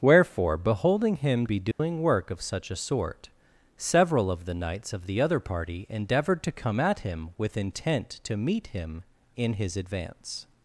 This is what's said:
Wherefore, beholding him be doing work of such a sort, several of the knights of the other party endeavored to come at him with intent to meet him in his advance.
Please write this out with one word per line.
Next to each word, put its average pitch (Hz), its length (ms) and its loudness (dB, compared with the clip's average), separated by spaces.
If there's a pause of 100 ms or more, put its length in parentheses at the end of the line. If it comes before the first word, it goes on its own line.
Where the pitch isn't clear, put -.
Wherefore, 123 560 6
beholding 175 600 2
him 127 280 0
be 107 160 0
doing 156 400 -2
work 139 300 2
of 90 120 -8
such - 300 -6
a 87 40 -6
sort, - 540 -4 (460)
several 160 560 4
of 85 140 -4
the 90 80 -4
knights 87 400 -6
of 90 120 -10
the 98 140 -2
other 156 220 2
party 85 480 -6
endeavored 127 540 0
to 170 100 -4
come 110 260 -2
at 190 200 0
him 82 380 -6
with 107 200 -2
intent 110 680 -4
to 110 120 -4
meet 165 320 -2
him 82 360 -8 (320)
in 117 180 0
his 98 220 -2
advance. 90 680 -8 (200)